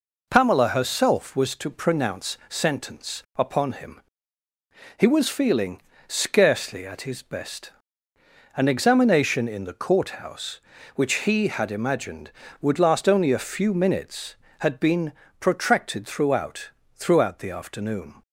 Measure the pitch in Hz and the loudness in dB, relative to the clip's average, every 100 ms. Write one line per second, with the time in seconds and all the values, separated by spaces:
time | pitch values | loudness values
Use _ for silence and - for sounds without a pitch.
0 | _ _ _ 240 254 160 117 123 127 - | _ _ _ 4 6 4 2 0 -2 -2
1 | 262 120 - 135 131 - 151 - - 160 | 0 0 -4 -4 -4 -4 -12 -4 -2 0
2 | 117 95 - - - - 165 139 - - | -2 -6 -10 -12 -12 -4 -2 -2 -10 -14
3 | - - _ - 131 147 143 - - - | -12 -14 _ -6 -2 -2 -2 -6 -16 -20
4 | _ _ _ _ _ _ _ _ - - | _ _ _ _ _ _ _ _ -20 2
5 | 214 311 - - 269 135 92 92 _ _ | 4 4 0 0 0 0 -2 -8 _ _
6 | _ - - - 180 120 - 92 95 95 | _ -6 0 6 6 4 -4 -12 -12 -12
7 | 135 123 - 92 92 - - _ _ _ | -10 -10 -10 -10 -10 -14 -16 _ _ _
8 | _ _ _ _ _ - 135 127 233 254 | _ _ _ _ _ -2 0 2 4 6
9 | 247 160 135 139 117 104 95 - - 185 | 6 4 2 -2 -2 -6 -10 -10 0 0
10 | - - - - - - _ - - - | 0 -10 -14 -12 -14 -14 _ -20 -12 -4
11 | 131 - - 214 208 - 104 104 123 135 | -2 0 0 0 0 -2 -4 -2 -2 -4
12 | - 80 76 - - - 143 143 170 156 | -6 -14 -16 -20 -20 -4 -2 4 4 4
13 | - 196 160 117 - - 208 180 185 107 | 4 4 4 0 -2 -2 0 2 0 0
14 | - - - - _ _ 156 131 160 175 | -4 -14 -14 -18 _ _ -2 2 0 2
15 | 160 - _ _ 190 180 - 233 - - | -2 -8 _ _ 0 0 0 0 0 -10
16 | - - 143 123 78 - - _ _ _ | -10 -2 0 0 -2 -12 -18 _ _ _
17 | - 170 107 - 98 87 - - 107 104 | 4 4 4 -2 -10 -8 -10 -8 -6 -6
18 | 76 - _ | -8 -20 _